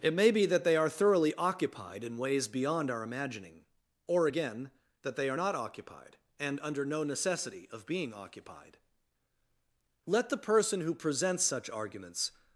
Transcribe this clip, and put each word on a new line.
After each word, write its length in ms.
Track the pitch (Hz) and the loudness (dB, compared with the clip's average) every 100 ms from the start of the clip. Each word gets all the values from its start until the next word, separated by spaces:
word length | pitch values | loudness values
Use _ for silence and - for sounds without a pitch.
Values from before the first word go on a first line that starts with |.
It 140 | 160 | 2
may 160 | 170 220 | 6 6
be 160 | 214 185 | 6 4
that 160 | 175 | 4
they 120 | 170 | 4
are 140 | 160 156 | 4 2
thoroughly 440 | - 202 190 151 | 4 4 6 4
occupied 680 | 156 175 180 143 - 92 98 | 2 -2 0 -2 -4 -12 -8
in 140 | 117 113 | -8 -4
ways 300 | 131 139 117 | 0 0 0
beyond 420 | 131 135 165 143 | -2 0 0 -2
our 140 | 117 | -4
imagining, 640 | 110 127 139 110 90 80 _ _ _ _ - | -6 -6 -6 -8 -14 -20 _ _ _ _ 0
or 200 | 175 | 2
again, 460 | 156 143 139 110 135 _ _ _ | 4 2 -4 -6 -10 _ _ _
that 160 | 139 123 | -6 -2
they 120 | 135 | -2
are 80 | |
not 200 | 135 190 | 0 -2
occupied, 640 | 165 110 - - 76 65 _ _ _ | -2 -6 -10 -16 -20 -20 _ _ _
and 220 | 143 143 | -4 -4
under 220 | 151 143 | -4 -4
no 180 | 139 151 | -2 -2
necessity 640 | 147 139 190 170 123 95 90 | -2 -2 -2 -2 -4 -10 -14
of 140 | 113 104 | -14 -6
being 260 | 180 139 | -4 -4
occupied. 640 | 104 95 104 - 110 147 _ _ _ _ _ _ _ _ _ _ _ _ _ | -8 -14 -16 -18 -20 -20 _ _ _ _ _ _ _ _ _ _ _ _ _
Let 240 | - 214 247 | 0 0 2
the 80 | 269 | -4
person 460 | - 220 208 196 | 4 4 4 0
who 120 | 156 | -2
presents 500 | 160 160 135 185 180 | -2 -2 0 0 2
such 240 | - 131 - | 0 0 -6
arguments 600 | 113 107 98 90 87 - - _ | -8 -8 -10 -12 -6 -6 -6 _